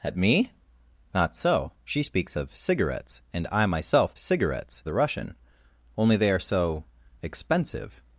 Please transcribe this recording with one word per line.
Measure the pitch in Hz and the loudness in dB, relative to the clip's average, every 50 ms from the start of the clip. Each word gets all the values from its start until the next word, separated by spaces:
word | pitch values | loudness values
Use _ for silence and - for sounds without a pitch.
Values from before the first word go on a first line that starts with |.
| - | -6
"At | 78 - | -4 -2
me? | 90 92 104 131 185 254 - - _ _ _ _ _ _ _ _ _ _ _ - | 2 4 4 4 4 2 0 -4 _ _ _ _ _ _ _ _ _ _ _ 0
Not | 92 87 80 - | 0 0 0 0
so; | - - 170 165 87 - - _ _ _ | -2 0 2 2 2 0 -4 _ _ _
she | - - 147 | -6 -4 -4
speaks | 147 - - 95 82 - - | -4 0 -2 -2 -2 0 -4
of | 73 71 67 - | -4 -4 -6 -6
cigarettes, | - - - 185 139 92 71 64 - - - - - _ _ - | -4 0 0 2 2 0 0 -2 -6 -8 -10 -14 -14 _ _ -6
and | 87 85 - | -4 -4 0
I | - 107 107 | 0 2 2
myself | 98 87 80 - - - 139 101 - - | 2 2 0 0 4 4 4 2 2 -2
cigarettes | - - - 185 170 107 78 65 - - - - - | -6 -2 0 0 2 0 -2 -2 -4 -8 -10 -14 -10
the | - 78 78 | -8 -4 0
Russian, | 107 147 147 - - - - - - - _ _ _ _ _ _ _ _ _ - - | 0 0 0 -2 -8 -8 -10 -12 -16 -20 _ _ _ _ _ _ _ _ _ -2 0
only | 110 113 110 | 4 4 4
they | 101 107 101 | 4 4 2
are | 95 90 | 2 2
so | - - 104 92 87 82 80 78 - - _ _ _ - - - | 0 0 0 2 2 2 0 -4 -8 -14 _ _ _ -20 -16 -10
expensive." | - - - - - _ 160 180 160 - - - - - - - _ _ _ | -10 -6 -6 -6 -2 _ 0 0 0 -2 -4 -6 -10 -10 -14 -20 _ _ _